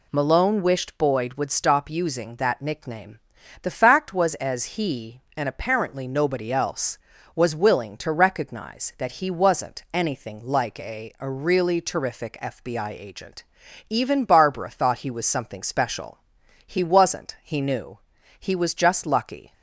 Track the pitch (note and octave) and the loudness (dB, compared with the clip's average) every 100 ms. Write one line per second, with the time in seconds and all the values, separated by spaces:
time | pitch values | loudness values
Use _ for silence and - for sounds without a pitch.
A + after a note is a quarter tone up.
0 | _ C#3+ D3 E3 F#3+ G#3+ F3 F3+ - _ | _ -2 4 4 4 2 2 0 -2 _
1 | D3+ C3+ B2 C3+ C#3+ - - C#3+ - D#3 | 2 2 -2 -6 -4 0 2 2 0 -4
2 | F3 B2 A2 A#2+ B2+ - C#3+ D#3 - A2+ | -4 -6 -10 -4 -2 -2 -6 -8 -10 -12
3 | G2 G#2 _ _ - - F#3 - A3+ D4 | -14 -20 _ _ -20 -10 -10 4 6 6
4 | - F#3+ E3 D#3 C3+ B2 - - G#3+ B2 | 2 0 0 0 -4 -4 -6 -4 -4 -4
5 | A2+ A#2+ _ - C#3 - - C4 D#3 C3+ | -8 -18 _ -6 -6 -6 -2 -2 -2 -6
6 | B2+ C3+ D3 C3 A2 C3 A2 - - - | -4 0 0 -2 -2 -2 -2 -4 -6 -8
7 | _ - - - E3+ D3+ G#3 D#3 A2 G#2 | _ -20 -12 0 0 4 4 4 0 -6
8 | E3 D#3 F#3+ - - A2+ D2 - - - | -4 2 2 2 -8 -8 -12 -10 -10 -6
9 | B2+ - F#3 E3+ F#3+ F3 - - - F3 | -8 -6 -6 2 2 2 -4 -16 -8 -4
10 | E3 C3 A2 G#2+ A#2+ C#3 A#2+ - G2+ A2 | -2 -4 -12 -14 -2 -2 -2 -8 -12 -12
11 | A2 _ C3+ C3+ D#3 F3+ F3+ E3+ - E3+ | -14 _ -10 -4 0 2 2 -2 -2 -4
12 | C3 - A2+ - B2 - - A#2 G#2+ G2 | -4 -4 -12 -8 -12 -10 -8 -6 -6 -8
13 | G2+ F#2 - - - _ - - _ A3+ | -14 -16 -18 -20 -20 _ -20 -20 _ -2
14 | B3+ C#4 A#3 E3 D3+ B2+ F2+ - C3 A#2+ | 0 0 6 8 8 4 -10 -2 0 0
15 | C#3 A#2 - C3+ A2+ F#2 - - B2 - | -6 -4 -2 -2 -4 -8 -6 -2 -2 -4
16 | A#1+ - _ _ _ _ _ F#3 E3+ F#3+ | -10 -18 _ _ _ _ _ -4 4 6
17 | F#3 - - - - D3+ C#3 B2+ D2 G#2 | 6 4 -10 -20 -6 -2 0 -2 -6 -18
18 | _ _ _ _ - F#3 E3+ - E3+ - | _ _ _ _ -4 0 0 2 2 2
19 | D#3+ C3 - D#2 G1+ _ | 0 -2 -2 -18 -18 _